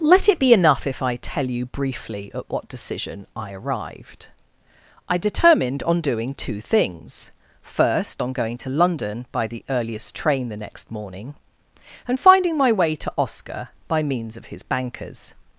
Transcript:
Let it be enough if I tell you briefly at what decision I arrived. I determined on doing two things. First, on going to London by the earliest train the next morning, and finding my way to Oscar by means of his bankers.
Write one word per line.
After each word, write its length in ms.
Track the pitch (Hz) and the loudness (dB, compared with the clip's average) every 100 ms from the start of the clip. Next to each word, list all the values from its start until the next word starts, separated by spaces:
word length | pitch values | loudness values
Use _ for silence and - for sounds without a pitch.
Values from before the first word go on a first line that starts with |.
Let 240 | 302 370 - | 6 6 6
it 120 | 359 | 4
be 120 | 262 | 6
enough 360 | 214 170 135 139 | 8 6 4 0
if 160 | - | -2
I 120 | 131 | -2
tell 320 | 123 - - 127 | -2 -4 -2 -2
you 200 | 120 123 | -2 -4
briefly 640 | - 139 - - 104 101 | -2 -4 -4 -8 -10 -8
at 160 | 127 - | -10 -6
what 180 | 131 - | -8 -4
decision 600 | 131 - - - - - | -4 -2 -2 -6 -10 -10
I 180 | 107 104 | -10 -10
arrived. 720 | 98 127 117 78 85 - - - - _ _ _ _ _ _ - | -8 -4 -4 -6 -12 -20 -20 -20 -20 _ _ _ _ _ _ -2
I 120 | 180 | 0
determined 640 | 202 - 339 302 127 139 | 0 4 6 6 2 -2
on 180 | - 175 | 2 2
doing 320 | 143 113 120 | 2 0 -2
two 260 | 143 - 104 | -4 -4 -6
things. 720 | - 220 127 85 82 - - _ _ _ | 0 2 2 -4 -2 0 0 _ _ _
First, 640 | - - 127 127 196 - | -10 2 2 2 -2 -4
on 100 | 127 | -4
going 240 | 127 113 120 | -2 -2 -2
to 100 | 135 | -4
London 560 | 139 180 165 104 110 123 | 2 2 2 -4 -6 -6
by 120 | 131 | -4
the 200 | 113 117 - | -4 -6 -4
earliest 460 | 131 113 107 - | -2 -2 -4 -6
train 320 | - 156 135 123 | -2 0 0 -2
the 80 | |
next 340 | 107 107 - - | -6 -6 -6 -6
morning, 440 | 110 101 92 120 147 _ _ _ _ - - - | -8 -8 -10 -12 -14 _ _ _ _ -20 -14 -4
and 100 | 254 | 2
finding 400 | 370 381 359 311 | 6 6 4 2
my 140 | 262 | 2
way 240 | 208 165 | 4 0
to 160 | 156 - - | 0 -4 -2
Oscar 500 | 131 - - - 120 - - | -2 -2 -6 -10 -10 -16 -4
by 120 | 160 | -2
means 360 | 151 127 113 117 | 0 -2 -4 -10
of 80 | |
his 180 | - - | -12 -14
bankers. 680 | - 131 127 - 87 - - - - | -6 -4 -4 -8 -8 -4 -4 -6 -20